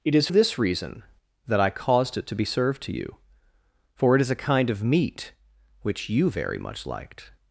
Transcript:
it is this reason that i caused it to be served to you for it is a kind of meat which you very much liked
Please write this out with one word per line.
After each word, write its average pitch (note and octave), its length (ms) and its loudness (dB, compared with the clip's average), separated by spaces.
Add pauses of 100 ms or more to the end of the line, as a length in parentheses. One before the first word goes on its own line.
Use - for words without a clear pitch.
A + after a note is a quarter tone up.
it D3 120 0
is D3+ 120 4
this G#3 300 2
reason F2+ 460 -2 (440)
that G#2+ 140 2
i G2 80 4
caused B2+ 480 0
it - 120 -6
to A2 60 -6
be G#2 120 -2
served C3 380 -2
to F2 80 -8
you G#1 260 -8 (760)
for C3 220 4
it C3+ 60 4
is B2+ 80 -2
a B2 120 -4
kind C3 280 2
of G#2 120 -4
meat - 520 0 (480)
which - 260 -4
you C#3 220 2
very G#1+ 280 -6
much G1+ 280 -10
liked - 460 -12 (180)